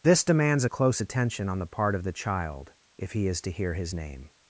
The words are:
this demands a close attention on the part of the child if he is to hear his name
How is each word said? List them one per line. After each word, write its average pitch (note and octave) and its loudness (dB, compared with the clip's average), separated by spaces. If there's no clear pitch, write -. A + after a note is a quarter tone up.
this E3+ 6
demands D3+ 4
a B2 2
close C3 2
attention A2+ -2
on F#2 -2
the F2+ -2
part G#2 0
of F2+ -4
the F#2 -4
child E2 -6
if F2+ -8
he G2+ 0
is F2+ -2
to F#2+ -6
hear F2+ -4
his F2 -6
name D2 -10